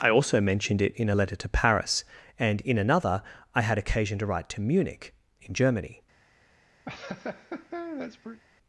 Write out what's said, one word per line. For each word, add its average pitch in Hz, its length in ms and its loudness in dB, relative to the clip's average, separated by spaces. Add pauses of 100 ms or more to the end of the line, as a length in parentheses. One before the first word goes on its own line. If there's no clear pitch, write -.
I 123 60 6
also 117 320 4
mentioned 101 400 2
it 101 140 0
in 113 140 0
a 101 60 2
letter 101 220 2
to - 140 -12
Paris, - 560 2 (340)
and 104 220 0
in 120 160 0
another 104 440 2 (320)
I 123 80 2
had 107 160 2
occasion 104 420 -2
to 110 60 -2
write 87 240 -4
to - 120 -8
Munich, 123 520 -2 (280)
in 98 120 -12
Germany. 113 480 0 (2750)